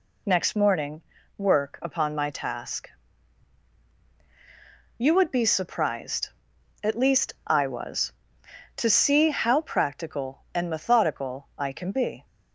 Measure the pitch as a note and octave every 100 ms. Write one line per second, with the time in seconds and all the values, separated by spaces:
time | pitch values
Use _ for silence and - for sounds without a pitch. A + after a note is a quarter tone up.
0 | _ _ - F3+ - G#3+ G3+ F3 D3 D#3
1 | _ - _ - G3 D3+ C#3+ - - E3+
2 | D3+ D3+ D3 - C3+ A#2+ B2+ - - _
3 | _ _ _ _ _ _ _ _ _ _
4 | _ _ _ _ - - - - _ _
5 | B3+ F4 F4+ B3+ A3 - F3 - D3 A#2
6 | - - - _ _ _ _ _ G#3+ A3
7 | C4+ C4 - - - D3+ C#3 A#2+ - -
8 | - _ _ _ - - - - A3+ -
9 | - C#4+ D#4 C#4 A3+ C#4 - G3 D3 -
10 | D#3+ C#3+ C3+ C3 _ F3 F3 D#3+ - A#3+
11 | G#3 - C3+ C3 - - C#3+ C3+ F3+ A#3
12 | F#3+ B2 _ _ _